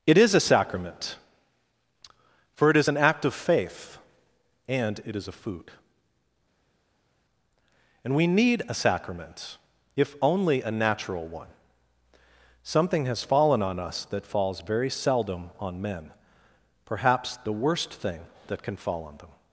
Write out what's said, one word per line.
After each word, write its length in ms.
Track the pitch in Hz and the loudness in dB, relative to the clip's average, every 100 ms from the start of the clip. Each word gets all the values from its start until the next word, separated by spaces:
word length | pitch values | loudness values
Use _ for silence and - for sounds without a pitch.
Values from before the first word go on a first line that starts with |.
| - | 6
It 100 | 156 | 6
is 160 | 226 | 8
a 60 | 190 | 4
sacrament; 760 | - 120 98 92 87 - - - _ _ _ _ _ _ _ _ - _ _ _ _ | 6 4 4 -6 -10 -12 -14 -14 _ _ _ _ _ _ _ _ -20 _ _ _ _
for 160 | - 151 | 2 4
it 60 | 151 | 6
is 120 | 147 | 2
an 80 | 143 | 4
act 300 | 147 156 143 | 2 4 -2
of 80 | |
faith 640 | - - 160 90 - - - _ _ _ _ _ _ - | -2 0 2 0 -10 -20 -20 _ _ _ _ _ _ -6
and 340 | 131 110 104 | -4 -2 -6
it 100 | - 101 | -8 -10
is 120 | 95 | -10
a 40 | |
food. 400 | - 120 85 - - _ _ _ _ _ _ _ _ _ _ _ _ _ _ _ _ _ _ _ _ _ _ | -12 -10 -10 -14 -20 _ _ _ _ _ _ _ _ _ _ _ _ _ _ _ _ _ _ _ _ _ _
And 100 | 120 | -2
we 120 | 139 170 | 0 2
need 360 | 185 240 240 - | 4 4 0 -4
a 60 | |
sacrament, 840 | - 117 90 - 87 78 - - - _ _ _ - | 0 0 0 -4 -12 -12 -16 -18 -18 _ _ _ -2
if 180 | 131 - | -2 2
only 400 | 139 185 180 131 | 0 2 0 0
a 80 | 110 | -2
natural 560 | 110 110 107 - 90 82 | 0 0 0 -6 -8 -8
one. 220 | 82 - - _ _ _ _ _ _ _ _ _ _ | -12 -16 -20 _ _ _ _ _ _ _ _ _ _
Something 440 | - 156 175 165 127 | 0 0 2 0 -2
has 180 | 113 | -4
fallen 360 | - 135 151 123 | 0 4 4 4
on 200 | 95 90 | 0 -4
us 240 | 87 - | -8 -10
that 220 | - 101 - | -8 -10 -4
falls 340 | 104 95 92 | -2 -2 -4
very 300 | - 110 131 | -4 -2 -2
seldom 600 | - 143 127 101 90 85 - | -2 0 0 -2 -8 -12 -10
on 240 | 98 90 | -10 -6
men; 300 | 104 87 76 - _ _ _ _ _ _ | -6 -8 -12 -20 _ _ _ _ _ _
perhaps 540 | - 104 131 127 - - | -10 0 2 2 -2 -10
the 140 | 107 | -8
worst 400 | 107 135 170 - | -2 -2 -2 -6
thing 280 | - 101 85 - - - | -6 -8 -8 -16 -20 -10
that 160 | 101 | -8
can 140 | - 98 | -8 -6
fall 260 | - 85 | -6 -6
on 140 | 78 73 | -10 -18
them." 140 | 82 - _ | -20 -20 _